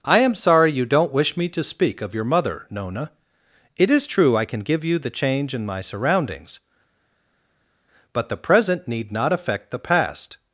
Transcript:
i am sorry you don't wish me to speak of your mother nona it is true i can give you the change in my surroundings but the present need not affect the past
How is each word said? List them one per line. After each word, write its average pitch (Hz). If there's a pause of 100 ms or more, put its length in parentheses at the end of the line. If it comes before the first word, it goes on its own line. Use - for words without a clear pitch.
i 185
am 254
sorry 160
you 127
don't 151
wish 147
me 170
to 170
speak -
of 104
your 110
mother 123
nona 101 (680)
it 196
is 285
true 139
i 110
can 107
give 156
you 165
the 160
change 139
in 117
my 95
surroundings 104 (1500)
but 113
the 104
present 180
need 113
not 117
affect 107
the 123
past 135 (160)